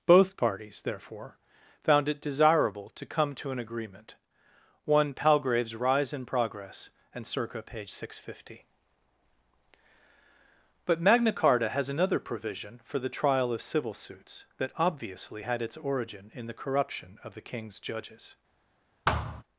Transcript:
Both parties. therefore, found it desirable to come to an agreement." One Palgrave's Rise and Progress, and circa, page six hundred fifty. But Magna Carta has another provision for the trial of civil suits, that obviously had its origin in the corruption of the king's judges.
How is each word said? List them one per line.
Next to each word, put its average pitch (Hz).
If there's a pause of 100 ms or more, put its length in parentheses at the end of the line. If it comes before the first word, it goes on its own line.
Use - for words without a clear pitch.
Both 185
parties. 107
therefore, 110 (460)
found 147
it 147
desirable 139
to -
come 143
to -
an 127
agreement." 110 (680)
One 147
Palgrave's 127
Rise 131
and 131
Progress, 107 (240)
and 117
circa, -
page 104
six -
hundred -
fifty. - (2250)
But 165
Magna 226
Carta 120
has 127
another 160
provision 107
for -
the 123
trial 131
of 110
civil 127
suits, - (120)
that 131
obviously 117
had 117
its 113
origin 120
in 117
the 113
corruption 135
of 107
the 107
king's 110
judges. - (1200)